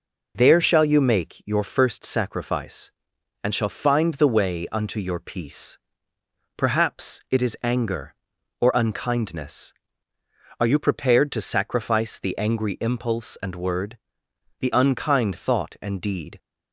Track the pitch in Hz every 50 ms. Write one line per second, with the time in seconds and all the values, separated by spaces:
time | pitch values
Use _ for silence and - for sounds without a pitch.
0 | _ _ _ _ _ _ _ - 120 135 160 175 170 - 175 156 156 151 147 147
1 | 135 127 113 95 85 _ - - _ - 104 104 104 - - - 131 123 - -
2 | - - - 120 98 - - 90 82 - 87 76 67 65 - - - - _ _
3 | _ _ _ _ _ _ _ _ - 110 104 - 107 101 - - - 143 139 151
4 | 165 170 151 - 151 135 113 107 98 92 90 85 85 - - 107 107 101 - 110
5 | 95 90 90 85 _ - - 95 80 69 - - - - - _ _ _ _ _
6 | _ _ _ _ _ _ _ _ _ _ _ - 135 123 117 156 170 151 _ -
7 | - - - - _ _ - 123 123 120 - - - 120 120 127 120 98 92 76
8 | 69 - _ _ _ _ _ _ _ _ _ _ 123 123 - 123 117 113 107 -
9 | - 123 120 120 113 - 80 80 73 76 - - - - _ _ _ _ _ _
10 | _ _ _ _ _ _ _ _ _ - - _ 120 117 135 151 - - - -
11 | - 131 120 123 147 143 - 113 - - - 104 101 - - 120 - - 113 110
12 | 113 110 - - - 95 - - 107 110 117 104 110 104 95 - 113 117 123 113
13 | - 117 113 117 - - - - - 95 87 87 90 92 87 90 98 107 - _
14 | _ _ _ _ _ _ _ _ _ _ _ _ - 127 - 123 131 139 131 -
15 | - 151 143 131 117 101 87 - - - 123 104 80 - - _ - 101 98 92
16 | - 104 98 90 73 80 - - _ _ _ _ _ _